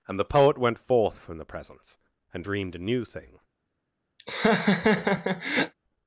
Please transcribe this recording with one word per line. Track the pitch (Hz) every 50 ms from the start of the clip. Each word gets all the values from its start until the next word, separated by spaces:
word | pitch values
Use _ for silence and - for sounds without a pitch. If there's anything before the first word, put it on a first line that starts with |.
| _
And | - 98 98
the | 98
poet | _ - 147 139 143 -
went | 131 123 117 113 -
forth | - - 127 120 107 92 -
from | - - - 85
the | 80 76
Presence | - - 82 73 - 67 64 - - - _ _ _ _ _ _ _ -
and | 92
dreamed | 85 101 98 101 98 92 85
a | 85
new | 87 104 123 127 110
thing.... | - - 87 - - - _ _ _ _ _ _ _ _ _ _ _ _ _ _ _ _ _ - - - - - 214 214 170 - 214 185 - - 220 214 - - 208 196 - - 190 185 180 - - 294 - - - _ _ _ _ _ _ _